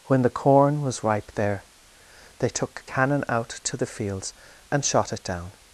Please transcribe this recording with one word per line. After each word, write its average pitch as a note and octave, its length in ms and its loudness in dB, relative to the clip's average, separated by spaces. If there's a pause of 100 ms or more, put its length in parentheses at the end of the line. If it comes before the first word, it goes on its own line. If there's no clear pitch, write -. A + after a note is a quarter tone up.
When C3 180 4
the B2 100 2
corn C#3+ 480 4
was C3+ 220 -4
ripe G#2+ 320 -2
there, G2+ 280 -2 (760)
they B2 100 0
took - 360 -8
cannon C#3 420 0
out A#2 220 -2
to - 260 -10
the B2+ 160 -4
fields G2 420 -8 (380)
and C#3+ 140 -2
shot - 260 0
it F#2 120 -10
down. F2+ 280 -8 (220)